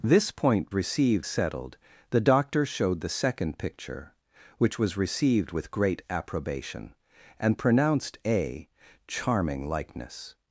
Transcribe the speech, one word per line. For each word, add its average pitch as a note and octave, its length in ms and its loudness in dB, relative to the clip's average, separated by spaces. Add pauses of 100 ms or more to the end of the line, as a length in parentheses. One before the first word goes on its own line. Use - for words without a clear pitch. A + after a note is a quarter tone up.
This E3+ 280 4
point A2+ 420 2
received G#2 540 2
settled, C2 580 -4 (320)
the A#2+ 100 4
Doctor C#3 440 4
showed F#2 360 -2
the - 80 -6
second F2 500 -4
picture, C#2 560 -10 (440)
which A2+ 200 2
was F#2+ 180 0
received G2 540 0
with D#2+ 220 -6
great G2+ 360 0
approbation, C#2+ 880 -6 (460)
and A2 180 2
pronounced C3+ 680 2
a" D#2+ 440 -2 (400)
charming D2+ 600 -2
likeness." - 680 -8 (160)